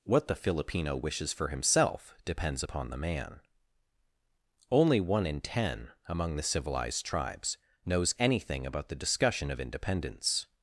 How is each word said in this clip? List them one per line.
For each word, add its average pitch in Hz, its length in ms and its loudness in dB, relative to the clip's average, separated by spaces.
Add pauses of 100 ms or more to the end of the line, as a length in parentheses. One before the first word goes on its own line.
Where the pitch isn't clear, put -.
What 151 240 4
the - 80 0
Filipino 78 600 0
wishes 73 360 -4
for 76 180 -4
himself - 640 2 (100)
depends 78 380 -2
upon 67 280 -4
the 62 80 -6
man. 78 440 -4 (1300)
Only 139 300 6
one 92 260 2
in 73 140 -2
ten, 65 480 -2 (180)
among 85 300 -2
the 73 60 -4
civilized 65 640 -2
tribes, 80 520 -4 (280)
knows 90 320 2
anything 107 480 0
about 73 220 -6
the 78 80 -6
discussion 73 560 0
of 64 80 -4
independence. 69 880 -4 (160)